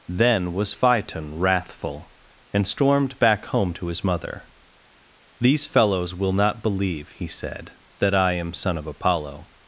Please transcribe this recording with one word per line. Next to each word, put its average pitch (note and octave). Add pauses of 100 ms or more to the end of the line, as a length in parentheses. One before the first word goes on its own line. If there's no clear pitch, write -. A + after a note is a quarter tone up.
Then F#2
was G2
Phaeton E2
wrathful F2 (420)
and G#2
stormed C#3
back A2
home G2
to F2+
his E2+
mother. - (880)
"These C3+
fellows F#2
will F#2+
not G#2
believe," F#2+
he -
said, - (260)
"that G2
I F#2
am E2+
son E2+
of D2+
Apollo. D2+ (180)